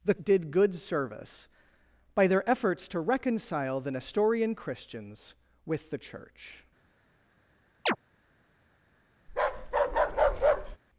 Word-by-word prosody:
The 205 +2 +4
Did 185 -8 +2
good 190 +1 +4
service 140 -11 -6 0.7
by 190 - +6
their 190 +3 +3
efforts 195 -7 +1
to 175 -3 -3
reconcile 170 - -1
the 140 +1 -6
Nestorian 215 - +1
Christians 110 - -11 0.3
with 155 0 -5
the 145 - -5
Church. - - -16
180 Hz, 80 wpm, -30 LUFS, 140-210 Hz, 0.7 s, by